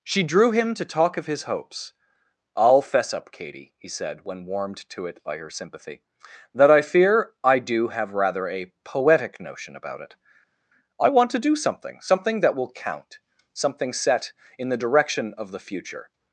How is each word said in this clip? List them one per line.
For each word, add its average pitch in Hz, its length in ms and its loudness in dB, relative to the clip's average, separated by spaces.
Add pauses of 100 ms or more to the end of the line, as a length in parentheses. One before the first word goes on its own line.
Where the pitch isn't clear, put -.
She 196 200 -2
drew 190 280 4
him 226 240 0
to - 100 -6
talk 170 300 0
of 160 120 -8
his 151 160 -6
hopes. - 500 -8 (600)
"I'll 123 260 6
fess - 320 0
up, - 180 -10
Katie," 69 460 -16
he - 100 -20
said, 80 380 -10
when 92 220 -10
warmed 98 420 -6
to 95 160 -10
it 85 180 -12
by 76 140 -8
her 78 140 -12
sympathy, 80 500 -14 (540)
"that 139 160 6
I 151 100 8
fear 190 520 2 (100)
I 131 160 4
do 113 300 -2
have 107 220 -6
rather 95 360 0
a 92 260 -8 (100)
poetic 139 560 2
notion 71 360 -14
about 69 260 -12
it. - 140 -18 (840)
I 240 80 4
want 247 220 4
to 262 80 -2
do 294 180 2
something - 460 -6
something 196 380 0
that 135 140 4
will 127 160 -6
count, - 500 -12 (340)
something 135 360 -4
set - 420 -2 (260)
in 127 100 -6
the 127 80 0
direction 123 600 0
of 101 120 -10
the 95 140 -12
future. 82 460 -10 (220)